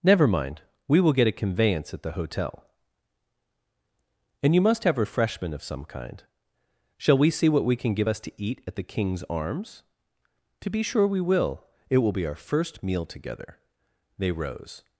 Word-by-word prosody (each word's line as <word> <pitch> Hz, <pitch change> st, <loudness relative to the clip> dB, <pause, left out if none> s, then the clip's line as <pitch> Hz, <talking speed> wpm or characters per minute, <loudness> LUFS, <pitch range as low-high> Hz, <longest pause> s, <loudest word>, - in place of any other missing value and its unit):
'Never 185 Hz, -5 st, +8 dB
mind. 75 Hz, -, -2 dB, 0.2 s
We 155 Hz, +5 st, +6 dB
will 165 Hz, -5 st, +5 dB
get 125 Hz, -3 st, +5 dB
a -, -, +3 dB
conveyance 100 Hz, -5 st, 0 dB
at -, -, -9 dB
the -, -, -6 dB
hotel. -, -, -6 dB, 1.8 s
And 145 Hz, +4 st, +4 dB
you 180 Hz, -, +7 dB
must 225 Hz, +3 st, +3 dB
have 175 Hz, -7 st, +3 dB
refreshment 110 Hz, -6 st, -1 dB
of 75 Hz, -, -10 dB
some -, -, -8 dB
kind. -, -, -12 dB, 0.7 s
Shall 145 Hz, -3 st, +5 dB
we 145 Hz, +4 st, +6 dB
see 160 Hz, 0 st, +3 dB
what 150 Hz, -2 st, +3 dB
we 125 Hz, 0 st, +3 dB
can 120 Hz, -3 st, -2 dB
give 105 Hz, +1 st, 0 dB
us 110 Hz, -1 st, -1 dB
to -, -, -10 dB
eat 105 Hz, +5 st, -5 dB
at -, -, -9 dB
the 100 Hz, -, -5 dB
King's 95 Hz, -2 st, -3 dB
Arms? 85 Hz, -, -6 dB, 0.8 s
To 200 Hz, -, -5 dB
be 220 Hz, +2 st, -1 dB
sure 215 Hz, -3 st, +3 dB
we 195 Hz, -1 st, -1 dB
will. 185 Hz, +1 st, 0 dB, 0.3 s
It 130 Hz, -, +5 dB
will 110 Hz, -5 st, +3 dB
be 95 Hz, -4 st, -3 dB
our 75 Hz, -, -5 dB
first 150 Hz, -, -3 dB
meal 90 Hz, -3 st, -2 dB
together.' -, -, -12 dB, 0.6 s
They 95 Hz, -2 st, 0 dB
rose. 80 Hz, -3 st, -8 dB
115 Hz, 185 wpm, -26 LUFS, -, 1.8 s, Never